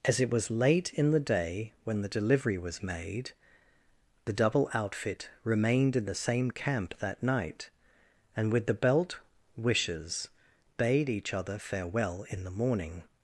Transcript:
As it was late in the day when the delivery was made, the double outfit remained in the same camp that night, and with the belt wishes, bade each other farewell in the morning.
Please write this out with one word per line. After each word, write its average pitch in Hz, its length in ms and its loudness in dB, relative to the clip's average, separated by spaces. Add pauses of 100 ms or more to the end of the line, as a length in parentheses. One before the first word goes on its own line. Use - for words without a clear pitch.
As 123 160 2
it 123 120 2
was 117 180 0
late 139 460 2
in 147 160 4
the 156 80 4
day 101 540 -2 (100)
when 107 180 -2
the 101 80 -4
delivery 113 480 2
was 87 240 -8
made, 92 500 -8 (920)
the 110 80 -4
double 113 420 4
outfit - 560 -4 (140)
remained 120 520 4
in 107 100 2
the 98 100 -4
same 123 360 0
camp 120 480 -2
that 98 220 -4
night, 120 480 -2 (680)
and 110 160 0
with 113 140 2
the 120 80 0
belt 143 460 2 (380)
wishes, 87 720 -2 (480)
bade 135 320 2
each 104 240 -4
other 98 240 -4
farewell 95 720 -4
in 90 160 -6
the 92 40 -8
morning. 92 540 -2 (200)